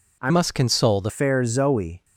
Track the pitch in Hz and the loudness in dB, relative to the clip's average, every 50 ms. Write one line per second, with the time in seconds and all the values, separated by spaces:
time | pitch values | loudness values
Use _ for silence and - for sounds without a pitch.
0 | _ _ _ _ - 135 165 175 170 - - - 131 117 - - - 117 101 98 | _ _ _ _ -2 0 2 2 0 0 -2 -2 0 0 0 2 2 2 2 2
1 | 92 107 - - 147 139 135 131 123 117 113 131 135 143 139 110 92 82 85 87 | -2 -4 -4 -2 0 0 2 0 0 0 0 0 0 2 0 0 -2 -6 -10 -14
2 | _ _ _ | _ _ _